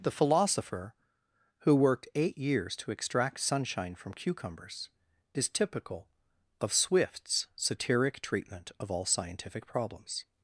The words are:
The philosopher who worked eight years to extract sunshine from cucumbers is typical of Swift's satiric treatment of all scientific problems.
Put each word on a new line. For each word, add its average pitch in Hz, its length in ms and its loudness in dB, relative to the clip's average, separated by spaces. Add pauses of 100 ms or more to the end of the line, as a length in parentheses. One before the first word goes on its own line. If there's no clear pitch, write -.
The 117 100 0
philosopher 147 840 2 (640)
who 151 160 6
worked 135 400 4
eight 151 200 0
years 131 420 -2
to - 120 -8
extract 123 500 0
sunshine 117 540 -2
from 98 220 -12
cucumbers - 720 -8 (460)
is 135 120 0
typical - 600 -4 (520)
of 110 140 0
Swift's - 800 2
satiric 127 640 0
treatment - 600 -6
of 101 100 -8
all 87 140 -2
scientific - 600 -4
problems. - 580 -6 (200)